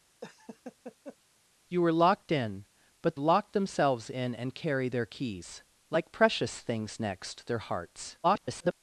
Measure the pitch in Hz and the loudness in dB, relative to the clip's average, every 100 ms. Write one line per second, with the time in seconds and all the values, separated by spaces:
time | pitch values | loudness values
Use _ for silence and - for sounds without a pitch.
0 | _ _ 208 _ - 226 247 _ 254 _ | _ _ -20 _ -20 -18 -18 _ -20 _
1 | - _ _ _ _ _ _ 175 170 165 | -20 _ _ _ _ _ _ 2 4 6
2 | 170 208 - 156 113 98 - _ _ _ | 6 4 0 0 0 -6 -14 _ _ _
3 | 165 143 147 185 - 208 196 - 143 123 | -4 0 2 2 2 -2 -2 2 2 2
4 | - 131 123 117 127 - 165 135 127 123 | -4 -4 -4 -4 -8 -4 -2 -2 0 -2
5 | 113 - 131 92 - - _ _ _ - | -4 -4 -6 -6 -12 -18 _ _ _ -2
6 | - - 220 - 120 - - 113 107 - | -2 4 4 4 -4 -4 -6 -4 -6 -4
7 | 107 92 - - - 120 - 98 85 - | -4 -4 -10 -14 -6 -6 -4 -6 -6 -14
8 | - - 170 208 - - - - | -16 0 2 2 -2 -4 -4 -2